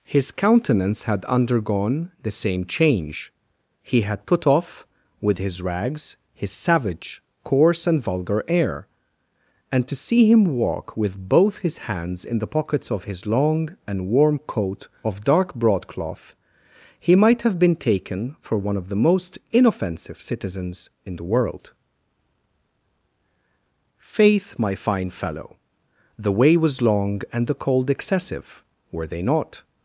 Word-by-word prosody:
His 140 Hz, -2 st, +1 dB
countenance 120 Hz, -, +2 dB
had 105 Hz, -5 st, -2 dB
undergone 125 Hz, -, 0 dB
the 110 Hz, -, -3 dB
same 95 Hz, -3 st, -1 dB
change; 95 Hz, -, 0 dB, 0.5 s
he 125 Hz, -2 st, +1 dB
had 105 Hz, 0 st, -5 dB
put 175 Hz, -4 st, +1 dB
off, 155 Hz, +5 st, +2 dB, 0.4 s
with 105 Hz, -1 st, +1 dB
his 95 Hz, -2 st, -4 dB
rags, 100 Hz, +12 st, -3 dB, 0.2 s
his 100 Hz, -, -5 dB
savage, 105 Hz, -, -1 dB, 0.2 s
coarse, 165 Hz, +5 st, +3 dB
and 160 Hz, -4 st, +3 dB
vulgar 95 Hz, 0 st, -3 dB
air; 170 Hz, 0 st, 0 dB, 0.8 s
and 125 Hz, -1 st, +1 dB
to 140 Hz, -, -6 dB
see 225 Hz, -, +5 dB
him 225 Hz, -3 st, +8 dB
walk 125 Hz, -10 st, -2 dB
with 105 Hz, -3 st, -2 dB
both 170 Hz, -, +3 dB
his 170 Hz, -8 st, -4 dB
hands 90 Hz, -2 st, -5 dB
in 115 Hz, -1 st, -2 dB
the 110 Hz, -, -4 dB
pockets 150 Hz, -4 st, -2 dB
of 100 Hz, -5 st, -3 dB
his 100 Hz, -1 st, -7 dB
long 155 Hz, -, +1 dB
and 95 Hz, -2 st, -5 dB
warm 145 Hz, +7 st, +4 dB
coat 105 Hz, -9 st, -5 dB, 0.2 s
of 105 Hz, -1 st, -5 dB
dark 180 Hz, +6 st, +3 dB
broadcloth, 115 Hz, -6 st, -3 dB, 0.7 s
he 175 Hz, +1 st, +5 dB
might 230 Hz, +4 st, +5 dB
have 215 Hz, -7 st, +1 dB
been 175 Hz, -1 st, +5 dB
taken 110 Hz, -, -3 dB
for 110 Hz, -, -3 dB
one 100 Hz, 0 st, -2 dB
of 95 Hz, -1 st, -8 dB
the 100 Hz, +2 st, -1 dB
most 180 Hz, +2 st, +2 dB, 0.2 s
inoffensive 220 Hz, -, +1 dB
citizens 90 Hz, -1 st, -5 dB, 0.2 s
in 90 Hz, -3 st, -9 dB
the 85 Hz, +2 st, -10 dB
world. 120 Hz, +2 st, -1 dB, 2.3 s
"'Faith, 210 Hz, -2 st, +3 dB
my 105 Hz, -4 st, -1 dB
fine 95 Hz, -3 st, -3 dB
fellow, -, -, -9 dB, 0.6 s
the 105 Hz, -2 st, -1 dB
way 135 Hz, +11 st, +6 dB
was 160 Hz, -5 st, +1 dB
long 100 Hz, -3 st, +1 dB
and 120 Hz, 0 st, -2 dB
the 145 Hz, -, -2 dB
cold 130 Hz, 0 st, +1 dB
excessive; 185 Hz, +5 st, -2 dB, 0.3 s
were 80 Hz, -1 st, -6 dB
they 85 Hz, -, -7 dB
not?" -, -, -2 dB
120 Hz, 145 wpm, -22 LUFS, 100-160 Hz, 2.3 s, him